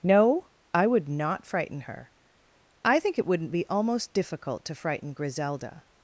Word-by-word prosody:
"No; 215 - +6 0.3
I 175 +4 +6
would 230 -10 +3
not 150 +5 -2
frighten 155 -6 -3
her. 135 - -13 0.7
I - - +7
think 360 +4 0
it - - +1
wouldn't 170 -3 0
be 175 0 -1
almost 220 +4 0
difficult 180 -5 -3
to 160 - -5
frighten 145 -2 -5
Griselda." 145 0 -6
175 Hz, 160 wpm, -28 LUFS, 145-210 Hz, 0.7 s, I